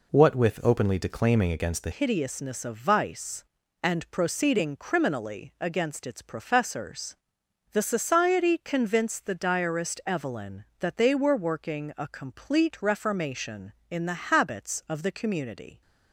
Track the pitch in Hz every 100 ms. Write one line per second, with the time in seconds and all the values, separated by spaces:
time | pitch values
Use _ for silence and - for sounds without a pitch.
0 | _ 135 151 127 117 - 120 120 104 92
1 | - - 117 117 87 82 85 85 95 -
2 | 247 202 139 - 135 123 123 113 139 208
3 | 104 - - - _ _ _ _ 170 170
4 | - - 170 - 294 220 156 143 - 349
5 | 277 135 107 101 139 _ 180 180 160 -
6 | 127 - - 113 - 247 220 123 92 -
7 | - - _ _ _ _ _ 208 - 226
8 | - 339 359 370 349 339 - 269 220 226
9 | 226 - - 185 185 180 175 165 170 -
10 | - 175 139 117 101 98 - _ 180 -
11 | 240 277 285 277 165 160 - 147 147 -
12 | 156 - 135 - - 302 320 - 202 208
13 | 214 196 151 127 - 107 95 _ _ 175
14 | 170 170 - 320 233 104 - - - 156
15 | 185 - 220 180 123 98 65 - _ _
16 | _